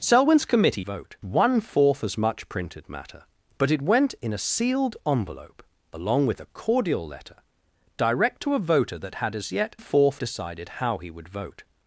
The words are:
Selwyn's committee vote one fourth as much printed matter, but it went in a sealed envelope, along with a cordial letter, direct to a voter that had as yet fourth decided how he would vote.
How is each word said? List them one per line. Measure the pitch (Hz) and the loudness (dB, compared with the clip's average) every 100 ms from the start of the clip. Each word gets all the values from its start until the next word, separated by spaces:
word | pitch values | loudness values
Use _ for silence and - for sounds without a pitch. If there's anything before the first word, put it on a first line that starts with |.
Selwyn's | - 240 277 311 | 6 6 8 4
committee | - 233 170 104 | 4 4 4 2
vote | 95 98 - - | -6 -8 -10 -14
one | 95 120 233 247 | -4 0 2 0
fourth | - 147 139 139 | 0 4 4 4
as | 104 - | -4 0
much | 110 - - | -2 -2 -10
printed | 98 87 80 - | -8 -8 -12 -12
matter, | 73 69 76 _ _ _ _ | -14 -14 -20 _ _ _ _
but | 139 | 0
it | 151 | 2
went | 143 240 285 - | 2 2 2 -2
in | 117 | -6
a | 104 | -4
sealed | - - 240 262 262 - | -4 -2 0 0 -2 -2
envelope, | 151 131 92 67 71 - - _ _ | -2 0 -2 -8 -16 -20 -20 _ _
along | 80 92 127 135 | -6 0 2 2
with | 98 | -2
a | 78 | -8
cordial | - - 247 185 117 80 | -6 0 0 0 -2 -4
letter, | 69 - - _ _ _ _ _ - | -12 -18 -20 _ _ _ _ _ -2
direct | 117 123 233 _ | 0 2 0 _
to | 285 | -2
a | 277 | -2
voter | 165 156 123 85 | 2 2 2 -4
that | 92 - | -10 -6
had | 113 | -6
as | 107 - | -6 -6
yet | 185 214 - | -4 -4 -8
fourth | - 143 139 - | 0 2 2 0
decided | 117 - 85 82 87 - | -8 -6 -10 -10 -12 -6
how | 123 101 | -4 -4
he | 85 | -8
would | 82 80 | -14 -12
vote. | 98 87 - - _ | -10 -10 -12 -20 _